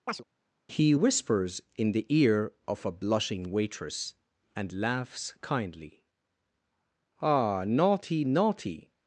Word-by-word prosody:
(He 150 -1 +5
whispers 115 - +2 0.2
in 110 -2 +2
the 110 0 -1
ear 110 -8 +4 0.2
of - - -5
a - - -2
blushing 100 0 -2
waitress 105 +1 -4 0.4
and 100 -3 -6
laughs 120 +7 -4
kindly.) 85 - -6 1.2
Ah, 115 -11 +2
naughty, 165 - +2
naughty! 165 - 0
110 Hz, 100 wpm, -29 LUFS, 100-150 Hz, 1.2 s, He